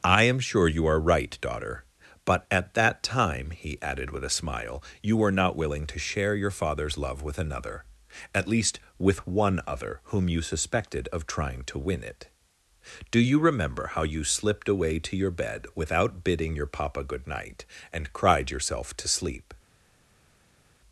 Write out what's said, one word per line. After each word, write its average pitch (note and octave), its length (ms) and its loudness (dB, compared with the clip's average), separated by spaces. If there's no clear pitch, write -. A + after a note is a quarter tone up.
"I G2 200 6
am B2 160 4
sure G#2 280 4
you D#2+ 200 2
are D#2 120 4
right, D#2 420 2
daughter, A#1+ 440 -8
but F#2 240 2
at F#2 240 0
that - 300 2
time," E2 480 0
he D#2 320 -10
added C2+ 260 -6
with C2 140 -6
a C#2+ 80 -4
smile, A#1 520 -4
"you G#2+ 120 4
were G#2+ 160 6
not F#2+ 240 4
willing D2+ 320 -2
to - 120 -8
share G#2 340 0
your G2+ 160 0
father's D2+ 480 -2
love C#2 240 -6
with D2 160 -6
another; A#1+ 480 -6
at F#2+ 140 0
least A2 320 2
with F#2+ 300 4
one F#2+ 400 4
other B1 380 -6
whom F#2+ 220 0
you E2 140 2
suspected - 680 -4
of E2 180 -6
trying B1+ 380 -4
to - 120 -8
win C#2+ 260 -2
it. - 260 -14
Do A#2 80 6
you B2+ 180 6
remember A2+ 500 2
how - 140 -2
you D#2 220 0
slipped - 440 0
away E2+ 300 2
to - 180 -6
your F#2+ 160 0
bed - 440 -6
without F2 480 0
bidding D#2+ 320 0
your C#2+ 120 -4
papa C#2+ 360 -6
good C2+ 240 -8
night, G1+ 400 -10
and D#2+ 200 -8
cried D2+ 360 4
yourself C2 480 -6
to - 100 -8
sleep?" - 460 -4